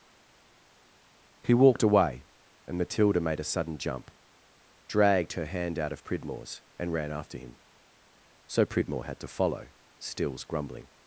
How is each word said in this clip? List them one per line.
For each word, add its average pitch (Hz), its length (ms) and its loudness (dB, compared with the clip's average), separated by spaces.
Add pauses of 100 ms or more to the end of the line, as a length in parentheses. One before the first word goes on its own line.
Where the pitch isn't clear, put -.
(1400)
He 123 100 4
walked 123 300 8
away, 87 400 4 (440)
and 90 100 -6
Matilda 95 420 2
made 80 200 -2
a 80 40 -8
sudden 80 340 -4
jump, 65 340 -8 (760)
dragged 101 460 4
her 82 120 -4
hand 85 340 -4
out 76 120 -4
of 71 120 -10
Pridmore's, 71 600 -8 (160)
and 87 140 -4
ran 76 180 -4
after 73 260 -8
him. 60 200 -14 (920)
So - 180 2
Pridmore 73 400 -2
had 71 160 -8
to 76 60 -12
follow, 73 420 -2 (300)
stills 69 460 -6
grumbling. 65 420 -6 (200)